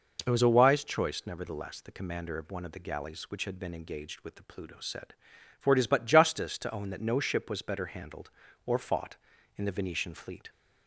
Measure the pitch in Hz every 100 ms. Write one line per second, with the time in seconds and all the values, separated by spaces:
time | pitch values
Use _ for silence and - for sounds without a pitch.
0 | _ - - 120 120 120 131 143 - -
1 | 82 - - 87 87 76 78 - - -
2 | 95 87 85 80 78 92 87 78 85 76
3 | 73 80 - 101 - 92 90 82 82 78
4 | 76 - 85 - - - 80 76 - -
5 | - - _ - - _ - 131 117 127
6 | 113 156 170 - 85 - 120 107 101 98
7 | 110 127 - 120 - 101 - 98 90 95
8 | 78 - - _ - _ - 123 - 76
9 | - - _ _ _ - 101 95 95 82
10 | 90 82 - 90 - _ _ _